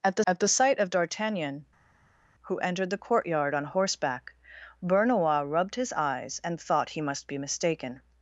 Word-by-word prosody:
At 195 -1 +3
the 220 - +2
at 185 -1 +2
the 205 - +3
sight 260 +3 +6
of 205 -2 +2
D'Artagnan, 170 -5 -2 0.8
who 185 - -4
entered 185 +1 -2
the 200 - -1
courtyard 160 -11 +1
on 145 0 -1
horseback, 190 +5 -1 0.5
Bernouin 180 - +3
rubbed 175 +8 0
his 255 0 -2
eyes 135 -3 -2
and 170 -1 -3
thought 150 -1 0
he 160 - -7
must 140 -1 -4
be 140 - -7
mistaken. 140 -2 -3
175 Hz, 170 wpm, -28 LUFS, 145-195 Hz, 0.8 s, sight